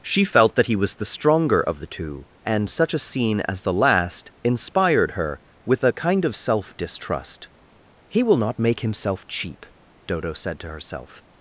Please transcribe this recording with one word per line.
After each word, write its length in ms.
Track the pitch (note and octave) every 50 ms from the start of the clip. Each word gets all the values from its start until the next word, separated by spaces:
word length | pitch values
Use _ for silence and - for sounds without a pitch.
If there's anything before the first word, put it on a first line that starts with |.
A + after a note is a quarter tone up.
She 220 | - - - G3 G3+
felt 320 | F#3 - C3 A2+ A2 -
that 120 | - A#2+
he 120 | - A2+
was 180 | G2 G2+ F#2+ -
the 100 | - G#2+
stronger 560 | - - - - D3+ D#3 E3 E3 C#3+ G#2+ F2
of 200 | - - E2 C#2+
the 60 | D2
two, 420 | - - - E2+ D2+ C#2+ C2+ C2+ _ _ _ _
and 260 | G#2+ A2 G#2+ G#2+ G2+
such 240 | - - E3 - -
a 40 | C#3+
scene 420 | - - - C3+ A#2+ A2 G#2+ G#2 - -
as 140 | F#2+ F#2
the 100 | - G2+
last 580 | F2+ F#2 B2 C#3 A2+ F2+ F2 F2 - - - - _ _
inspired 720 | - A#2+ B2 A#2 - - - F#3+ F#3+ F3+ D#3 A#2 F2 D2+
her 280 | - G2 E2 D2+ C#2+ - _ _ _ _ _
with 200 | - B2+ - -
a 80 | B2
kind 320 | - - - E3+ F#3+ G3 E3+
of 120 | C#3+ G#2+
self 420 | - - - A2+ G#2+ F#2 - -
distrust. 720 | - F2 - - - - - F2+ C2+ - - - - - - _ _ _ _ _ _ _ _ _ _ _
"He 160 | _ - A3+
will 140 | B3 A3+ F#3+
not 220 | B2+ G#2+ A2 B2+ -
make 220 | A2+ A#2 A#2 -
himself 460 | - A2 G#2 - - G2+ F#2+ - -
'cheap,'" 400 | - - - - F2 C2+ _ - - - _ _ _ _ _ _
Dodo 260 | - F#2 E2 D#2 E2+
said 280 | D#2 - - F#2 D#2+ D2+
to 80 | - D#2+
herself. 540 | D#2 D#2 - - - C#2 B1 - - - _ _ _ _